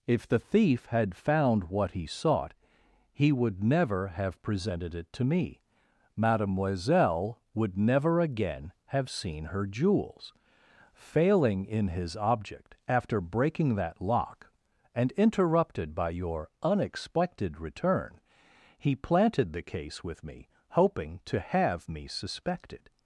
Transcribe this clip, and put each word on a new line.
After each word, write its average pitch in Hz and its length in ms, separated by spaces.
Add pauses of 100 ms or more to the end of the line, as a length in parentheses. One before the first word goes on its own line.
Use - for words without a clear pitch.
"If 120 200
the 120 120
thief 190 480
had 113 260
found 127 520
what 95 260
he 85 160
sought, 104 480 (560)
he 147 200
would 117 320
never 110 440
have 95 340
presented 90 540
it 85 180
to - 100
me, 135 380 (540)
mademoiselle 101 1200 (140)
would 107 240
never 139 420
again 98 540 (120)
have 135 240
seen 80 360
her 98 220
jewels. 127 680 (600)
Failing 151 720
in 107 240
his 87 260
object, 107 600 (120)
after 120 340
breaking 123 540
that 87 260
lock, 95 500 (420)
and 127 200
interrupted 165 800
by 85 140
your 85 400 (140)
unexpected 156 960
return, 80 600 (580)
he 139 180
planted 165 580
the 87 100
case - 400
with 82 200
me, 69 260 (200)
hoping 87 560
to 117 140
have 135 480
me 82 200
suspected. - 840 (160)